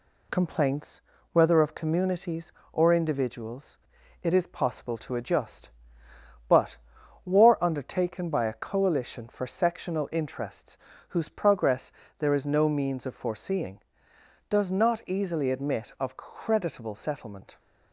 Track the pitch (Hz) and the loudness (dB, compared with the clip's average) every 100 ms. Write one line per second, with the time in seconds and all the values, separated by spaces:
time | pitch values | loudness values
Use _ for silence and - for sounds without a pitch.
0 | _ _ _ - 180 - 139 143 - - | _ _ _ -2 0 0 0 0 -6 -14
1 | _ _ _ 170 165 165 151 - 160 165 | _ _ _ 4 6 6 4 0 -2 0
2 | 185 180 - 165 - - - - 165 170 | 0 -2 -4 -8 -10 -20 -10 2 4 4
3 | 160 139 127 120 113 127 - - _ _ | 2 0 -2 -4 -10 -10 -14 -20 _ _
4 | - _ 170 180 175 - 131 - - 117 | -20 _ 0 0 0 -2 -2 -2 -6 -8
5 | - 123 120 165 113 - - - - - | -4 -6 0 -2 -2 -12 -14 -20 -20 -20
6 | - - - - - 165 110 - - - | -20 -20 -20 -20 4 4 4 -12 -20 -20
7 | - - - 190 233 - 175 151 139 - | -20 -16 0 6 6 6 2 0 -4 -2
8 | 175 - 175 143 113 - - 196 196 151 | -2 -2 -2 0 0 -4 -4 0 2 0
9 | 123 - 117 - 127 - 175 - - 160 | -2 -10 -12 -8 -6 0 0 -2 -4 -4
10 | 143 165 151 - 101 - - - - - | -2 -2 -4 -6 -8 -8 -14 -18 -20 -20
11 | _ 175 156 - 208 196 151 127 - - | _ -4 -4 2 2 4 2 2 -4 -12
12 | - _ 147 143 139 147 156 147 135 131 | -20 _ 0 0 2 2 2 0 -2 -4
13 | 135 - 120 107 - 190 101 98 _ _ | -6 -6 -6 -4 -4 -4 -4 -10 _ _
14 | _ _ - _ _ 208 190 190 226 233 | _ _ -20 _ _ 0 0 2 2 0
15 | - 190 190 165 131 131 143 120 110 - | -4 -4 -2 0 0 0 -2 -2 -4 -6
16 | 131 - - - - 220 170 - 113 104 | -6 -6 -18 -12 -2 0 0 -6 -10 -6
17 | - 143 113 98 - - _ _ _ | -6 -6 -10 -14 -16 -20 _ _ _